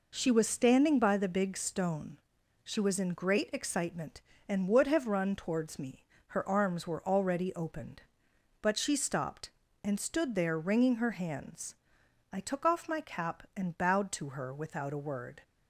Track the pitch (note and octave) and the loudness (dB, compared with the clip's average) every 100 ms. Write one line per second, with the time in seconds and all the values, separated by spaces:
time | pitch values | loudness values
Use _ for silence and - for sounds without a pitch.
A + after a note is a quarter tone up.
0 | _ - C4 A3+ G#3 - A#3+ B3+ D#4 C#4 | _ -2 4 4 4 4 6 8 6 6
1 | G#3+ G3+ G3 F#3 F#3+ F#3 - - F3+ D3+ | 4 4 2 0 -2 -2 -4 -2 -2 -2
2 | - - _ _ _ _ - - G3 F#3+ | -8 -14 _ _ _ _ -6 0 0 0
3 | F#3 E3+ F3+ G#3 - C#4 - F#3+ E3+ E3+ | -2 -2 2 2 2 -6 -2 -2 -2 -6
4 | D3+ - _ - - G3 F#3 A#3 C#4+ D#4 | -12 -14 _ -20 -4 -2 4 4 6 2
5 | B3 G3 F#3+ G3 - D#3+ D#3+ - C3+ - | 2 0 0 -4 -2 -4 -4 -8 -10 -12
6 | _ _ _ F#3+ - G3 G3+ F3 F3 D#3 | _ _ _ -4 0 2 2 -2 -6 -6
7 | - F#3+ F#3 F3 F#3 - E3 - B2+ B2+ | 2 2 4 0 -2 -4 -8 -8 -14 -16
8 | - _ _ _ _ _ G#3+ G#3+ - D4 | -20 _ _ _ _ _ -2 0 0 0
9 | - E3 C3+ - - _ _ _ G3+ G3+ | 0 0 -2 -6 -18 _ _ _ -4 -2
10 | - E4 E4 G3 E3 D#3+ E3+ A3+ B3+ A3+ | -2 -2 -2 0 0 0 2 4 4 2
11 | A#3+ F#3 F3 C3+ - E3 - - _ _ | -2 -4 -6 -6 -10 -14 -14 -16 _ _
12 | _ _ _ F#3+ - C#4 D#4+ E4+ - D#4 | _ _ _ -12 -6 0 0 0 -4 -8
13 | - - E3+ - - - F#3 D#3+ F3+ G3 | -6 -6 -6 -8 -14 -6 -6 0 2 2
14 | G3+ - C#3+ C#3 B2+ C#3 D#3 D#3+ C#3 D3 | 0 -6 -8 -8 -8 -8 -8 -6 -6 -6
15 | C#3+ C3 B2 C#3+ _ _ | -6 -8 -8 -16 _ _